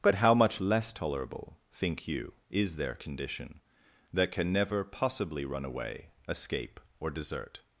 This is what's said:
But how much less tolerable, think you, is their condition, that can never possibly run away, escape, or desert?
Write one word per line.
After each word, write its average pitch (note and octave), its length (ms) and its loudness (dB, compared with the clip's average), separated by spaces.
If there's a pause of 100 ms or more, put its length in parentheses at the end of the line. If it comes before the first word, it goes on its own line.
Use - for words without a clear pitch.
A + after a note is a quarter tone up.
But G2+ 140 6
how A#2 180 8
much A#2 260 6
less G#2+ 340 2
tolerable, - 640 -6 (140)
think - 360 -2
you, C2+ 260 -4 (160)
is F#2 280 0
their C2+ 180 -4
condition, C2+ 640 -8 (520)
that F2+ 200 2
can F2 200 0
never G2+ 320 2
possibly D#2+ 640 -4
run C#2 200 -6
away, A#1+ 420 -8 (200)
escape, - 520 -4 (200)
or D#2+ 120 -4
desert? D2 500 -8 (180)